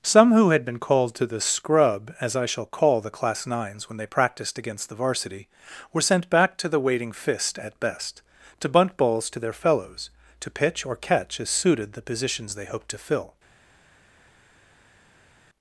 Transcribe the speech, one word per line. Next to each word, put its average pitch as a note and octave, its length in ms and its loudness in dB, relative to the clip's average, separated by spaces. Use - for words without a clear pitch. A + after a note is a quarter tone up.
Some A3+ 300 8
who A3 160 6
had D3+ 160 4
been A#2+ 140 -6
called B2+ 360 2
to B2 120 -2
the A2 120 -8
"scrub," A#2 800 2
as A#2+ 160 -4
I B2 120 -2
shall A#2 180 -6
call C3+ 360 2
the G#2 100 -10
class - 340 -4
nines G#2+ 420 -8
when A2+ 100 -14
they G#2+ 100 -8
practiced - 520 -2
against A2 300 -10
the A2+ 80 -14
'varsity, G#2+ 540 -4
were E3 80 0
sent F3 300 2
back F3+ 280 4
to E3+ 120 -6
the D3+ 100 2
waiting B2 320 0
fist - 460 -4
at - 240 -14
best - 420 -6
to D#3 80 -4
bunt F3 280 4
balls A2+ 340 0
to B2+ 100 -10
their A2+ 120 -6
fellows, G#2+ 580 -2
to - 120 -12
pitch - 340 -2
or B2+ 100 -6
catch - 440 -2
as A2+ 100 -6
suited A2 440 0
the A#2+ 80 -14
positions A#2 520 -6
they G2+ 120 -12
hoped - 240 -10
to G#2+ 80 -12
fill. - 360 -4